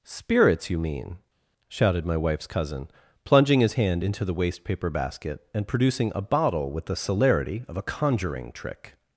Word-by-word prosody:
"Spirits 235 0 +3
you 85 - -1
mean!" 80 +3 -6 0.5
shouted 85 -3 +1
my 85 -2 -1
wife's 80 -1 -2
cousin, 75 -3 -5 0.4
plunging 140 -1 +6
his 110 -3 +3
hand 95 -7 0
into 100 +2 -3
the 90 - -2
waste 85 0 -3
paper 90 -2 -4
basket 75 0 -6
and 105 -1 -3
producing 125 -1 +1
a - - -3
bottle 135 - 0
with 80 +1 -7
the - - -4
celerity 110 +5 +1
of - - -9
a - - -3
conjuring 90 - -3
trick. - - -13
95 Hz, 170 wpm, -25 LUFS, 80-120 Hz, 0.5 s, plunging